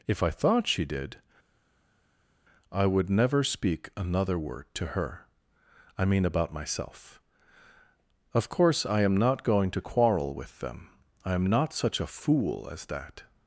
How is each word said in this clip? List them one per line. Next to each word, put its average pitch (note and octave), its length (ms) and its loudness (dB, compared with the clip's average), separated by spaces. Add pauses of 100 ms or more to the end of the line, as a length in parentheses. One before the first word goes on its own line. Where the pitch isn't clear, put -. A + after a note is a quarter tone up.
If G#2 160 0
I F2 60 2
thought G#3+ 380 2
she - 180 0
did, C#2 320 -8 (1500)
I G2 160 2
would F#2+ 220 4
never B2+ 360 2
speak - 520 -2
another F#2 420 0
word C#2+ 360 -8
to - 120 -4
her, D2 400 -6 (720)
I F#2+ 80 0
mean F#2+ 200 4
about E2 280 0
myself. - 680 -10 (1120)
Of A#2 160 0
course E3+ 360 2
I G#2+ 160 2
am G2 140 4
not B2 280 2
going G2+ 280 2
to F#2+ 100 -4
quarrel F2 560 0
with C2+ 260 -12
them. B1 280 -10 (360)
I F#2 100 -2
am F2+ 100 2
not A#2+ 280 2
such - 280 -2
a D#2+ 60 -4
fool F2 640 -2
as - 160 -12
that." C#2 360 -12 (240)